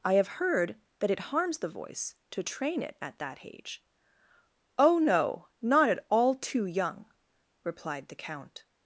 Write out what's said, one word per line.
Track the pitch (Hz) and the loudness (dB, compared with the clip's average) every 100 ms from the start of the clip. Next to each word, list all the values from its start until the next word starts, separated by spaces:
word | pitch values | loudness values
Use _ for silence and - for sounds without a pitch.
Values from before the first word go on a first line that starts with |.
I | 185 | 6
have | 196 190 - | 4 4 -2
heard | 370 262 175 - _ _ | 0 2 0 -4 _ _
that | 202 | -2
it | 190 185 | -2 -2
harms | 294 359 311 | -2 -2 -4
the | 160 | -8
voice | 104 - - - _ _ | -8 -12 -8 -10 _ _
to | - | -8
train | 180 - 190 339 | -8 -6 -4 -4
it | 160 - | -6 -8
at | 143 - | -12 -8
that | 143 131 | -10 -10
age." | - - - - _ _ _ _ _ _ _ _ _ - | -16 -16 -14 -14 _ _ _ _ _ _ _ _ _ 4
"Oh | 294 339 | 6 6
no, | 311 175 135 - - _ | 4 4 2 -4 -12 _
not | 233 285 277 | 2 4 4
at | 180 _ | 2 _
all | 220 247 | 4 4
too | 262 - 254 | 2 -4 -4
young!" | 190 175 175 - - _ _ _ _ _ | -2 -2 -4 -6 -20 _ _ _ _ _
replied | 175 165 165 143 - | -10 -8 -8 -8 -10
the | |
count. | - - 151 - - _ _ | -14 -10 -10 -12 -20 _ _